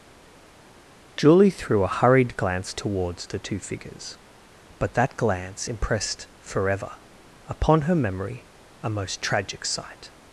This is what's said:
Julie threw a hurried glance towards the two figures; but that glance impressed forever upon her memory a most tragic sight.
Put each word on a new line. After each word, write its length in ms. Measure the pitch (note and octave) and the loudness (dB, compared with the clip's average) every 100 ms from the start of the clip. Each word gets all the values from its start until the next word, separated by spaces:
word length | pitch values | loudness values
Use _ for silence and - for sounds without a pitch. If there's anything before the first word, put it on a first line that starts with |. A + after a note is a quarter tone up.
| - - A#3 - - - - - - - - - | -20 -20 -20 -20 -20 -20 -20 -20 -20 -20 -16 4
Julie 320 | D3 F3 G3+ | 8 8 6
threw 320 | - - G#2+ | 4 0 2
a 140 | F#2 - | 2 4
hurried 400 | B2 C3 B2 - | 6 6 4 0
glance 380 | G2 F2+ F#2+ | -2 -2 -6
towards 540 | - A2 G2 F2 F2 - | -6 -4 -2 -2 -6 -10
the 120 | G2 | -10
two 180 | - G2+ | -6 -8
figures; 600 | - - - - - - - - - - - - | -8 -12 -12 -16 -18 -18 -20 -20 -20 -20 -20 -6
but 160 | G#2 - | -4 0
that 200 | B2 - | -2 0
glance 540 | A2+ F2+ F#2 G2+ - | -2 -2 -6 -10 -10
impressed 580 | A#2 - A2 - - - - | -6 -2 -2 -4 -8 -14 -20
forever 500 | - A2 F#2+ G2 - - - - - - - | -8 -2 -2 -2 -6 -14 -20 -20 -20 -20 -14
upon 360 | - - D#3+ | -2 2 4
her 140 | D3 F3 | 4 0
memory 520 | A2 F#2+ G2 A#2+ - - - - | 0 -2 -8 -10 -16 -20 -20 -10
a 80 | A#2+ | -6
most 320 | G#2+ G2 - | -4 -4 -6
tragic 420 | - G#2+ G2+ - | -2 -2 -2 -8
sight. 460 | - - - - - - - | -8 -8 -10 -18 -20 -20 -20